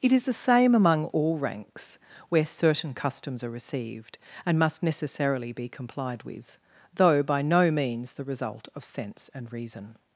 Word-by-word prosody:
It 255 - +3
is 260 -1 +5
the 255 - 0
same 245 +1 +5
among 165 -8 +5
all 160 0 0
ranks, 105 -8 -7 0.3
where 160 -3 +3
certain 155 -3 +1
customs 135 -2 -5
are 120 - -5
received, 120 -1 -8 0.3
and 170 -2 +3
must 160 0 +1
necessarily 140 -6 -2
be 120 0 -8
complied 125 -2 -8
with, - - -14 0.4
though 170 -6 +6
by 140 0 0
no 170 +3 +5
means 125 -5 -2
the 140 - -9
result 135 -2 -7
of - - -12
sense 100 - -9
and 120 -3 -12
reason. 115 -2 -11
140 Hz, 165 wpm, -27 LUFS, 120-160 Hz, 0.4 s, though